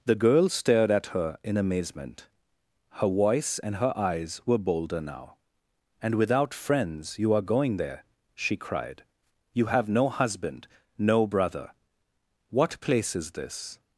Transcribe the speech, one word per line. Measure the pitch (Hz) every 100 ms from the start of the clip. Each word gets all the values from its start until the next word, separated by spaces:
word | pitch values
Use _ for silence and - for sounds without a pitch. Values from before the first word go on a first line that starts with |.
The | -
girl | 107 113 147 185
stared | - - 117 107
at | 104 -
her | 92 80 -
in | - 104
amazement. | 98 92 87 73 65 58 - _ _ _ _ _ _
Her | - 104
voice | 95 104 131 - -
and | 107
her | 98 127
eyes | 107 95 82 82 - -
were | 120
bolder | 95 82 82 85
now. | 76 65 64 - _ _ _ _ _ _
"And | 113
without | 110 110 127 143
friends | - - 143 87 78 80 -
you | 107
are | 107
going | 95 113 143 95
there?" | 73 67 _ _ _
she | - - 101
cried. | - 78 60 - _ _ _ _ _
"You | 120 113
have | 127 107
no | 110 135
husband | - 127 101 85 64 - _ _ -
no | 104 113 107
brother" | 101 90 76 - _ _ _ _ _ _ _ _
"What | 113 165 -
place | - 123 104 90
is | 80
this?" | - 67 - - - _